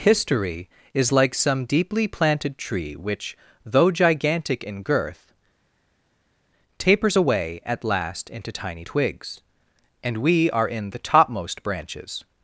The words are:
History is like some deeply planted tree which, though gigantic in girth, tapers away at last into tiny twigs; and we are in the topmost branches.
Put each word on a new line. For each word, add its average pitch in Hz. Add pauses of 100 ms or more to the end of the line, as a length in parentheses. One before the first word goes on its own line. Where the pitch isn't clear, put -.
History 98 (280)
is 131
like 135
some 135
deeply 208
planted 151
tree 78
which, 98 (260)
though 135
gigantic 165
in 98
girth, 98 (1500)
tapers 202
away 98
at 120
last 95
into 113
tiny 87
twigs; 101 (640)
and 117
we 165
are 113
in 104
the 120
topmost 117
branches. 82 (200)